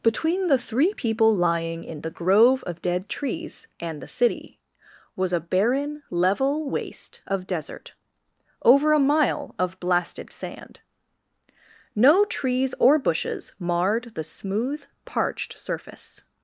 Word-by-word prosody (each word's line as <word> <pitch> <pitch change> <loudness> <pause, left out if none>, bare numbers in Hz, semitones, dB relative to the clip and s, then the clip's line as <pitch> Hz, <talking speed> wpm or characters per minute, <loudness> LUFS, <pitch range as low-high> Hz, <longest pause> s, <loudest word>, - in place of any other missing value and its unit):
Between 325 - +1
the 280 -5 +5
three 280 - 0
people 225 - +2
lying 170 -2 0
in 155 -2 -9
the 160 - -4
grove 215 +11 +4
of 175 -1 -6
dead 180 +2 -2
trees 330 +9 -3
and 165 -3 -5
the - - -9
City 240 -1 -1 0.6
was 185 -1 0
a 170 - +1
barren, 260 - 0
level 270 - +1
waste - - -1
of 195 -2 -3
desert, 170 -5 -5 0.7
over 280 +5 +5
a 305 - +4
mile 290 -1 +1
of 185 0 -2
blasted 175 -1 0
sand. - - -4 1.1
No 295 - +6
trees 260 -5 0
or 290 +5 +6
bushes 170 - -2
marred 190 +7 -1
the 160 - -3
smooth, 230 - -3 0.2
parched - - -3
surface. - - -4
225 Hz, 130 wpm, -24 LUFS, 180-280 Hz, 1.1 s, No